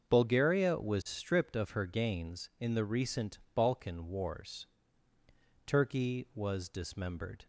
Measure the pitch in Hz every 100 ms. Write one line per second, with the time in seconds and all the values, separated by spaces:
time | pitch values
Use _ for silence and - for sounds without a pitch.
0 | _ 123 120 123 147 190 185 165 107 101
1 | - - - 175 - 113 101 110 92 113
2 | 113 90 82 90 - _ 120 113 104 120
3 | 127 - 104 - - - 117 127 101 85
4 | 82 95 90 - - - - _ _ _
5 | _ _ _ _ _ _ - 143 131 135
6 | 123 123 - 113 101 98 90 95 85 -
7 | 90 85 92 101